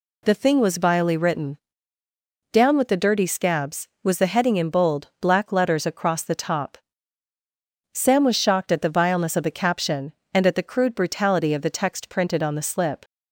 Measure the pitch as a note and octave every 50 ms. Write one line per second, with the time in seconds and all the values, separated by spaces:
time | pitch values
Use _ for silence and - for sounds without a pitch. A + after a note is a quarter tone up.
0 | _ _ _ _ _ G#3+ G#3 - - C4+ C#4+ C#4 A#3 G3 F3 F3 F3+ F3 F3 F3
1 | E3+ E3+ E3 D#3+ E3+ F3 E3 - D3+ C#3 C#3+ _ _ _ _ _ _ _ _ _
2 | _ _ _ _ _ _ _ _ _ _ - A3 A#3+ C4+ D4 C#4+ B3+ - G3+ F3
3 | G3 G3+ G#3+ G#3 F#3+ E3+ - - - F3+ E3+ D3+ C#3+ C#3+ - - - _ _ _
4 | _ G3 F#3 - F#3+ F3 F#3 A#3 B3 B3+ A3 F3+ E3 D#3+ D#3 F3+ F3+ E3 D3 C#3+
5 | - _ _ _ - F3+ F3+ G3 G#3 _ G#3 F#3 F3+ F3+ E3 D3+ - E3 - -
6 | - E3+ E3 D#3+ - - - - - - E3+ D3 C3+ - - - _ _ _ _
7 | _ _ _ _ _ _ _ _ _ _ _ _ _ _ _ _ _ _ _ -
8 | - B3+ C4 C#4+ C#4+ B3+ A3+ - - G#3+ F#3+ F#3+ - - F3 D#3 - D#3+ D#3 F3+
9 | E3+ F3+ F#3 F3 E3+ D#3+ - F3 D3 E3 - - - F3 F3 - - - D#3 C#3
10 | C3+ D#3 _ _ _ _ - F#3+ F#3 F3+ F3 - F3 - - B3+ B3+ B3+ A#3 -
11 | F#3 E3+ - - G#3 G3 F#3+ E3+ D#3+ D3+ D3+ D3 C#3+ D#3+ - - G3+ F3+ - -
12 | - _ - F#3+ F3+ F3 F3 D#3 D#3 D3+ D3 D3+ D3+ - - - F3 D#3 B2+ _
13 | - _ _ _ _ _